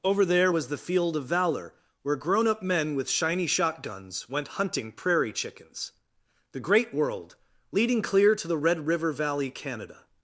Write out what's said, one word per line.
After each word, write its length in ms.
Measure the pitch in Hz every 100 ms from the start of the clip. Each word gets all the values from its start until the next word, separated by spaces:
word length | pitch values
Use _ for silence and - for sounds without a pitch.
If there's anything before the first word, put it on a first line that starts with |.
Over 220 | 190 196
there 260 | 180 180 185
was 180 | 165 127
the 100 | 139
field 400 | - 180 170 156
of 80 | 127
valor, 480 | 175 180 123 85 _ _ _
where 120 | 139 143
grown 320 | 147 202 226
up 140 | 220
men 340 | 185 175 151 139
with 140 | 131
shiny 360 | - 165 180 160
shotguns 840 | - 170 160 127 98 95 - -
went 300 | 139 139 -
hunting 340 | 202 139 113
prairie 400 | - 180 170 120
chickens; 580 | - 110 - 82 - - _ _ _ _ _ _
the 80 | 135
Great 320 | 147 214 240
World, 420 | 143 139 104 85 - _ _ _
leading 300 | 190 233 240
clear 320 | - 196 202
to 140 | 214 165
the 100 | 160
Red 300 | 156 165 151
River 240 | 165 160
Valley 380 | 135 151 143 135
Canada. 560 | - 143 117 78 - _ _